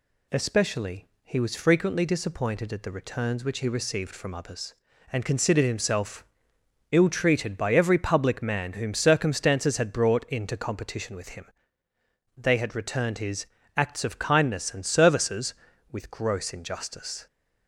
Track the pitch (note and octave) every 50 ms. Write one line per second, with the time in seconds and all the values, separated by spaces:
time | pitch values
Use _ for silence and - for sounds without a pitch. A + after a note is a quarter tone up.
0 | _ _ _ _ _ _ - C3+ - - - G#3 G3+ - - - G#2+ F#2 F2+ G2+
1 | _ _ _ _ _ _ - C3 A#2+ A2+ - - - D#3+ E3+ E3 F#3+ G3 F#3+ E3+
2 | F3 D#3 F3+ E3 - F3 E3 - B2+ A2+ G#2+ G2 A#2 G#2+ A2 G2+ - G2 F#2 F#2+
3 | _ - - A#2+ A#2+ A#2+ A#2+ B2 B2 C#3 C3+ - C3+ B2 A#2 B2 - - - G2+
4 | F#2+ F2+ - - - G2 F2+ F2 F2 - F#2 - - - _ _ _ _ _ _
5 | _ - - B2+ A#2+ - C#3 C3 - - E3+ D3+ C3+ B2 A#2 G#2+ - - A2+ G#2
6 | G2+ - - - - _ _ _ _ _ _ _ _ _ _ _ _ _ - E3
7 | F3+ F3 - - - E3+ D#3 C3 - G#2+ G2 - G#2 G2+ A2+ D#3+ F3 F3 F#3 E3+
8 | - - E3+ D3 C3 C3 A#2+ - - A2 G#2+ G2 F2+ F2+ F#2 G2+ A2+ G#2+ G2+ -
9 | - D#3+ D#3+ D3+ - D#3 C#3 - - D3+ C#3+ C3 - D3+ B2+ - A#2+ G#2 - A#2+
10 | A#2 A2+ A2+ A#2+ - - C3+ A#2 G#2 G2 B2 G#2 - - A2 - A2 - - G#2+
11 | - - G2+ F2+ E2+ - - - F2+ _ _ _ _ _ _ _ _ _ _ _
12 | _ _ _ _ _ _ _ B2+ B2 C3 B2+ A2+ A#2+ A2 G#2+ A#2 G#2+ - - C3
13 | A#2+ A#2 G#2+ G2 A2 G2+ G2+ F#2+ - _ _ _ _ _ _ - C#3+ - - -
14 | - A#2 - _ - - D3 D#3 D3+ C3 G#2 F2+ - - - F#2+ F#2 - - -
15 | D#3+ F3 D3 B2 - - G2 G#2 C3+ - - _ - _ _ _ _ _ - G#2
16 | - - - - A2+ A2 G2+ F#2 - - - F2 E2 - F#2 - - - - -
17 | - - - - - _ _ _ _ _ _ _ _